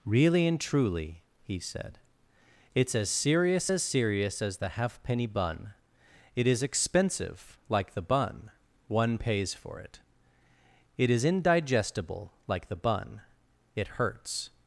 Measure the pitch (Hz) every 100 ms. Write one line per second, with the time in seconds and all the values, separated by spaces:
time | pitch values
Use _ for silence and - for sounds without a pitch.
0 | 104 113 160 175 170 165 - 147 117 85
1 | 80 82 _ _ - 92 - - - -
2 | _ _ _ _ _ _ _ 127 127 120
3 | 101 - 143 165 180 180 - 185 - 135
4 | 113 101 101 - 104 92 98 - 120 -
5 | - 120 120 101 87 80 104 - _ _
6 | _ - - - 123 120 135 - - 180
7 | 190 - 87 82 - - _ 107 95 -
8 | 85 135 117 - 110 _ _ _ _ 110
9 | 117 113 117 101 95 - - - - -
10 | _ _ _ _ _ _ _ _ _ -
11 | 123 120 143 185 175 170 143 123 101 -
12 | 82 90 101 _ - 92 - 90 117 101
13 | - 107 - _ _ _ _ - 98 -
14 | 117 - - - - _